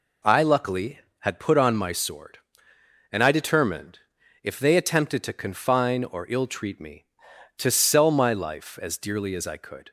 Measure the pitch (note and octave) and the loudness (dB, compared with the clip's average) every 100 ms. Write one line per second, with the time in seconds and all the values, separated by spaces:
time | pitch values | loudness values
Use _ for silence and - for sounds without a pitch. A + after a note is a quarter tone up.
0 | _ _ G#2 B2 D#3 C#3+ - F#2 G#2+ - | _ _ 4 4 6 2 2 -6 -6 -10
1 | _ _ G#2 F2 - D3 B2+ A2 F#2 F2 | _ _ -6 -4 2 4 4 2 -2 -4
2 | - D2 D#2 - _ _ _ _ _ _ | -6 -8 -18 -20 _ _ _ _ _ _
3 | _ G#2 B2+ D3+ - D#3+ B2 D#2 D2+ _ | _ 2 4 4 2 2 2 -2 -12 _
4 | _ _ _ _ G2+ - C#3 F3 - D#3+ | _ _ _ _ -10 -2 2 2 2 -2
5 | D3 C3+ - - G#2 F#2 - B2+ B2 B2 | 0 -4 -6 -8 -10 -6 0 2 2 -2
6 | B2 F2+ F2+ B2 B2+ - G#2 F#2+ D#2 D2 | -4 -8 -6 -4 -4 -6 -8 -8 -16 -18
7 | _ _ - - - - C3 - - D3+ | _ _ -20 -20 -20 -4 0 2 4 4
8 | D#3 D3 A#2+ G#2 D#2+ D2+ - - F#2+ - | 4 4 2 0 -6 -10 -14 -12 -10 -10
9 | G2+ G#2 G2+ F2+ E2+ D2+ - C2+ - | -6 -6 -4 -6 -8 -12 -16 -20 -18